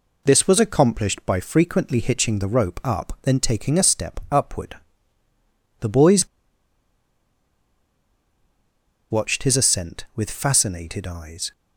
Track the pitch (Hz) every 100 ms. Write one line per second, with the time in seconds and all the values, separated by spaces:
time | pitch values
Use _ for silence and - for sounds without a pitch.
0 | _ _ - 139 - 190 220 - 127 110
1 | 101 - - 95 - 160 170 196 147 123
2 | - 120 - 104 98 123 92 - 127 90
3 | - - - 131 - 110 - 160 - -
4 | 85 - - 143 - - - - _ _
5 | _ _ _ _ _ _ _ _ 113 120
6 | 160 196 - _ _ _ _ _ _ _
7 | _ _ _ _ _ _ _ _ _ _
8 | _ _ _ _ _ _ _ _ _ _
9 | _ 110 104 - 135 131 - - 85 -
10 | - - 104 - 139 131 110 85 82 104
11 | 92 85 80 82 - _ _